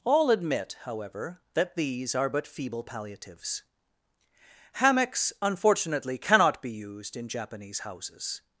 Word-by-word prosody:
All 290 +1 +5
admit, 175 -10 0
however, 115 - -8
that 180 +1 +1
these 130 -7 -2
are 135 +1 +2
but 145 +2 -2
feeble 120 -4 -7
palliatives. 100 -7 -7 1.1
Hammocks 255 -1 +4
unfortunately 180 -10 +2
cannot 215 +11 +6
be 125 - -6
used 105 -1 -10
in 120 -1 -7
Japanese 110 -3 -6
houses. - - -7
130 Hz, 120 wpm, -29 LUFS, -, 1.1 s, cannot